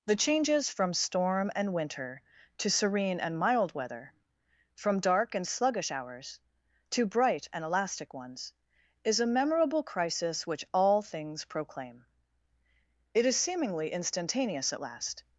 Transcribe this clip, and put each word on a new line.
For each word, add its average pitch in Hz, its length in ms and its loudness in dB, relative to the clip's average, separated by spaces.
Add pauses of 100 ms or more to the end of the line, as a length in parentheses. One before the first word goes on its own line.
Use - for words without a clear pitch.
The 214 80 4
changes 302 540 2
from 180 260 0
storm 185 600 0
and 202 180 -2
winter 139 500 -4 (340)
to 202 140 0
serene 196 480 2
and 165 180 -2
mild 196 380 2
weather, 123 380 -8 (640)
from 202 240 2
dark 190 360 2
and 180 120 -2
sluggish 233 440 0
hours 127 480 -10 (500)
to 240 160 2
bright 220 480 2
and 165 100 -6
elastic 175 500 -2
ones, 127 400 -12 (500)
is 220 160 2
a 233 80 4
memorable 294 560 4
crisis 170 640 -2
which 156 260 -4
all 196 300 6
things 156 420 -8
proclaim. 127 600 -8 (1080)
It 233 140 6
is 254 100 2
seemingly 214 540 -2
instantaneous 175 840 -2
at - 80 -8
last. 120 440 -10 (140)